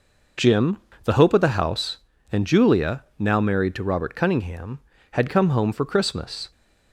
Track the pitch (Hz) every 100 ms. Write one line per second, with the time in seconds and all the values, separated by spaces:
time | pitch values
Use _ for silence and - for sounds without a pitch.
0 | _ _ _ - 123 107 143 202 _ -
1 | - 113 170 208 170 104 82 95 - -
2 | _ _ _ 104 101 180 240 107 78 127
3 | _ _ 104 107 104 98 95 95 98 90
4 | 80 - 175 156 87 87 87 131 _ _
5 | _ - 120 190 190 127 107 107 139 196
6 | 196 - 78 - - _ _ _ _